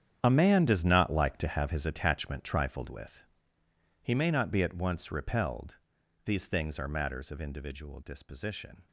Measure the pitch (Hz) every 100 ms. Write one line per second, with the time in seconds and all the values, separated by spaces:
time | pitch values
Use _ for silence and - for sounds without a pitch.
0 | _ _ 123 135 190 196 147 98 87 90
1 | 87 78 69 - - - 73 80 76 -
2 | 85 73 - 69 - 82 69 - 58 53
3 | - - _ _ _ _ _ _ _ _
4 | - 123 165 151 104 101 87 85 92 85
5 | - 78 - 120 82 57 - - _ _
6 | _ _ - 98 - 87 78 73 71 76
7 | 71 64 - 71 73 71 69 69 73 67
8 | 69 71 - 69 104 101 - 58 _